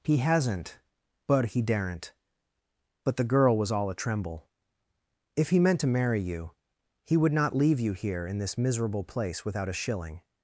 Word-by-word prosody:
He 150 -1 +3
hasn't; 130 - 0 0.5
but 135 -4 +4
he 120 +3 -1
daren't!" 100 -7 -3 0.9
But - - -1
the 130 - +2
girl 125 -1 +5
was 105 0 -1
all 100 -2 -1
a 95 - -6
tremble." 90 -8 -5 0.9
If 155 0 +1
he 180 +1 +5
meant 180 -1 +4
to 140 - +1
marry 125 -4 +1
you, 85 -2 -7 0.5
he 165 - +2
would 160 -1 +3
not 150 -3 +1
leave 145 0 +4
you 110 -4 -1
here 90 -3 -5
in 100 +3 -5
this 100 +2 -4
miserable 115 -5 -1
place 105 -6 -5
without 100 -2 -4
a 95 - -4
shilling." 85 -6 -5
115 Hz, 180 wpm, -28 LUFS, 95-135 Hz, 0.9 s, girl